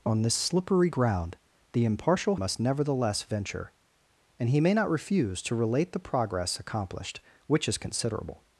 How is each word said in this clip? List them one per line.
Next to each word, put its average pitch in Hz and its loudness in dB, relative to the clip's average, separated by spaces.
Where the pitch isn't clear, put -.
On 110 2
this 113 2
slippery 180 2
ground 107 0
the 120 4
impartial 156 2
must 95 -4
nevertheless 131 0
venture; 98 -6
and 120 0
he 147 4
may 180 4
not 208 0
refuse 143 0
to 120 -2
relate 117 0
the 190 -4
progress 92 -2
accomplished, - -6
which 156 2
is 110 -2
considerable. - -6